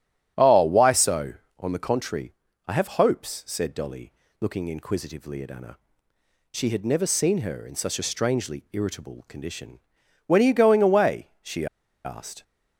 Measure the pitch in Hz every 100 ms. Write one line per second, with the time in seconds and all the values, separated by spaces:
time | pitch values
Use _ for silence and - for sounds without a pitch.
0 | _ _ _ - 135 107 80 98 127 127
1 | - 82 69 - _ _ 92 90 - 123
2 | - 82 62 _ _ _ - 113 190 -
3 | 220 - - - - - 82 - 71 65
4 | 60 _ _ _ 107 98 85 78 - 92
5 | 80 76 71 71 65 64 60 57 _ _
6 | _ _ _ _ _ - 120 107 110 156
7 | 185 - 156 202 104 64 57 - 92 -
8 | - - 117 127 87 73 _ 101 101 -
9 | 64 62 - 76 78 - 65 62 _ _
10 | _ _ - 180 254 233 220 214 196 202
11 | 170 69 - _ - 85 76 _ _ _
12 | 65 57 - - _ _ _